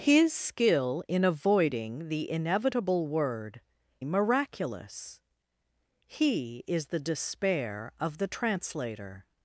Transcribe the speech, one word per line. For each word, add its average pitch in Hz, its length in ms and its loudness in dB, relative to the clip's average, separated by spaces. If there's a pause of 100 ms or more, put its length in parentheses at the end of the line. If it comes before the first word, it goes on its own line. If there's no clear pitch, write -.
His 311 320 6
skill 151 720 2
in 180 160 2
avoiding 156 840 2
'the 156 220 -2
inevitable 185 720 0
word' 131 560 -2 (420)
miraculous. 180 1160 -2 (840)
He 135 580 -2
is 165 220 -2
the 165 140 -2
despair 139 1000 -4
of 156 200 -4
the 196 100 -2
translator. 117 960 -4 (200)